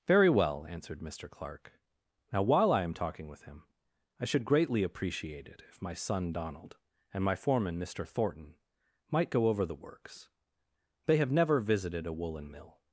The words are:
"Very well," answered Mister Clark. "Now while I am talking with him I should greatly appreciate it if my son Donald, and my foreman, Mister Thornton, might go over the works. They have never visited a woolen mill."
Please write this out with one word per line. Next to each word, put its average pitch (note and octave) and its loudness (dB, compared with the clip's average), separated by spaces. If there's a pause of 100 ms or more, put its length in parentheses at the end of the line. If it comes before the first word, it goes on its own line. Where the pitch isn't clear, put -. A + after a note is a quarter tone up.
"Very F#3+ 6
well," D2+ 2
answered E2 -10
Mister - -10
Clark. - -14 (540)
"Now G2+ 2
while E3 4
I A2 4
am E2+ -2
talking D#2+ -6
with D2 -16
him D2 -18 (520)
I B2+ -4
should B2 0
greatly C3+ 4
appreciate E2 -4
it - -20
if - -20
my F2 -6
son F2+ -2
Donald, D#2+ -8 (360)
and F#2+ -2
my F#2+ 2
foreman, G#2 0
Mister F2 -6
Thornton, D#2 -4 (540)
might E3 0
go A#2 2
over G2+ 2
the D#2+ -2
works. - -18 (760)
They D#3 4
have C#3 2
never D#3 4
visited F#2 0
a E2 -4
woolen D#2+ -6
mill." C#2+ -18 (120)